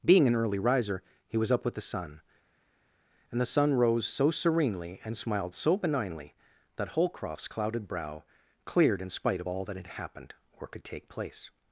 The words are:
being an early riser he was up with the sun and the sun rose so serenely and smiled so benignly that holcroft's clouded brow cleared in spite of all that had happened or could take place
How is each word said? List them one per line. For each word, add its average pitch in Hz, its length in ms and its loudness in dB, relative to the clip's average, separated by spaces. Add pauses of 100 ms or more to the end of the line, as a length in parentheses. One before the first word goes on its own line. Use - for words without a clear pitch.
being 165 240 8
an 120 80 4
early 113 220 2
riser 104 460 2 (240)
he - 100 -2
was 110 140 2
up 120 120 2
with 120 120 -2
the 107 120 -4
sun 78 340 -6 (1080)
and 120 120 -2
the 120 100 0
sun 147 220 4
rose 117 340 4
so 147 240 2
serenely 110 720 0
and 113 140 -6
smiled 101 360 -2
so 170 220 2
benignly 107 580 -4 (440)
that 101 120 -4
holcroft's 135 600 -4
clouded 107 400 -4
brow 78 340 -8 (420)
cleared 117 380 2
in 92 80 -6
spite 98 300 -2
of 85 80 -6
all 92 180 -4
that 95 140 -6
had 92 100 -12
happened - 460 -12 (260)
or - 80 -8
could - 160 -14
take - 240 -10
place - 440 -10 (200)